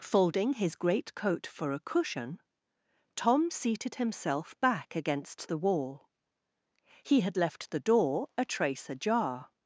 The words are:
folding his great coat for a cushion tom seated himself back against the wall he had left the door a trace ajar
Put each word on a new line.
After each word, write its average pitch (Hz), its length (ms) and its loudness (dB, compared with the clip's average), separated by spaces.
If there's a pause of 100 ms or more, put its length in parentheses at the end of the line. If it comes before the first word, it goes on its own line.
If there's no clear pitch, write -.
folding 196 520 4
his 202 220 0
great - 380 0
coat - 320 -2
for - 260 -6
a 139 80 -4
cushion 156 600 -4 (760)
tom 302 360 2
seated - 440 -4
himself 175 640 -4
back 233 360 0
against 147 560 -4
the 165 100 -2
wall 151 500 -2 (960)
he 269 180 6
had 180 140 0
left - 360 -2
the 147 100 -2
door 208 560 2
a 254 80 0
trace - 460 -4
ajar 139 580 -2 (160)